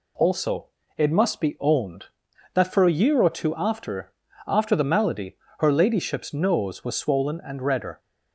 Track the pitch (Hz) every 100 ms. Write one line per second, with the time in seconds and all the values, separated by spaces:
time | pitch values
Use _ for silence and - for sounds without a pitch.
0 | _ - 175 180 - 92 - _ _ -
1 | 151 170 240 - 151 - 143 147 98 87
2 | - _ _ _ _ - 180 - 180 151
3 | 247 294 185 - 151 156 196 220 - 95
4 | - _ _ - - 208 220 175 139 175
5 | 214 104 95 _ _ - 151 143 208 214
6 | - 131 - 143 185 156 98 90 123 -
7 | - 139 139 165 147 139 131 131 92 82
8 | _ _ _